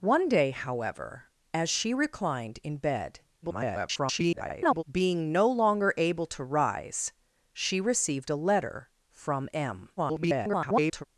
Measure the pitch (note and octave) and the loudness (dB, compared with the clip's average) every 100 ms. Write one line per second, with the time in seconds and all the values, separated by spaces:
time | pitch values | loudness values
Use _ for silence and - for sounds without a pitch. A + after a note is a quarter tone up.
0 | F#3 D4+ F#4 G#3+ C#3 C3 C3 B2 A2 - | 4 4 6 4 4 0 -6 -4 -4 -6
1 | A#1 B2 - _ _ D#3+ E3 - A3 B3+ | -12 -12 -20 _ _ -2 0 0 0 0
2 | D4+ - F3+ C3 A2+ A2+ D3 D3 D3+ B2 | -2 0 -2 -2 -4 -8 -8 -2 0 0
3 | D#2 - _ _ E3+ F3 B2 F#2+ F2+ - | -4 -10 _ _ -6 -2 -2 -2 -4 -2
4 | C3+ - E3+ E3+ - - E4 E3 D#3 F#3 | -2 2 0 0 -4 0 0 0 -2 0
5 | F#3 F3 D#3+ E3+ A3+ B3 A3 G#3 G3 - | 0 0 0 4 4 4 2 4 0 2
6 | E3+ E3+ E3 - C3 D3+ B2+ G2+ - - | 0 0 -6 -6 0 2 2 0 -8 -6
7 | - _ _ _ _ - - F#3+ G3+ B3 | -8 _ _ _ _ -6 -2 0 2 0
8 | - C#3 C3 D3 F3 G3+ C3+ - - _ | 0 -2 -2 -2 2 2 0 -10 -16 _
9 | _ - - C#3 C3+ D#3 C#3 F#2 - - | _ -10 -2 -2 -2 -2 -2 -4 -10 -4
10 | D3 D#3 E3+ C#3 G#2 G3 C#3+ F#3+ D#3 - | -2 0 2 2 2 -2 2 2 2 -2
11 | D3 | -14